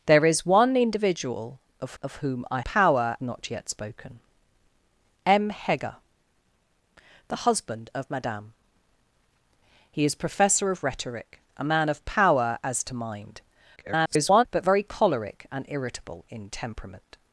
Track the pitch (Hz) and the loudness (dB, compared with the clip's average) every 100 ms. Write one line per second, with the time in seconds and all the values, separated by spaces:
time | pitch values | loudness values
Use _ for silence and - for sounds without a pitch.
0 | - 151 160 160 170 190 247 254 240 214 | 6 6 6 2 4 6 6 4 2 2
1 | 208 170 135 107 113 131 _ _ 135 - | 0 0 -4 -6 -10 -14 _ _ -12 -10
2 | 139 - 143 127 123 127 - 214 185 135 | -12 -6 -4 -4 -4 -6 -2 4 4 4
3 | 117 - 123 - - - - - 107 - | 2 -2 -6 -8 -8 -10 -10 -10 -10 -12
4 | - 117 _ _ _ _ _ _ _ _ | -18 -20 _ _ _ _ _ _ _ _
5 | _ _ - 202 208 190 - 151 113 - | _ _ 4 4 2 -6 -2 -2 -4 -12
6 | _ _ _ _ _ _ _ _ _ _ | _ _ _ _ _ _ _ _ _ _
7 | _ - _ - 240 220 - 110 113 135 | _ -20 _ -2 0 0 -4 -12 -8 -10
8 | 131 135 127 104 107 _ _ _ _ _ | -6 -6 -6 -8 -12 _ _ _ _ _
9 | _ _ _ _ _ _ _ _ _ - | _ _ _ _ _ _ _ _ _ 0
10 | 147 - 170 - 196 - 196 185 139 - | 0 0 -6 2 2 4 0 -2 -4 -4
11 | 131 117 - - _ - 143 160 156 143 | -8 -10 -12 -20 _ -8 0 0 0 -2
12 | - - 190 139 117 117 139 120 - 123 | -4 2 4 4 2 -2 -4 -4 -6 -8
13 | 113 104 104 107 _ _ _ - - 160 | -8 -8 -12 -20 _ _ _ -20 -4 -2
14 | 160 156 147 202 247 175 180 196 202 - | 0 0 4 4 4 0 2 2 0 0
15 | 208 131 104 - - 135 - 143 123 - | 2 2 -4 -12 -12 -10 -6 -6 -6 -8
16 | - 87 _ 117 101 - 123 107 101 95 | -14 -16 _ -14 -12 -10 -10 -10 -14 -16
17 | _ - _ | _ -20 _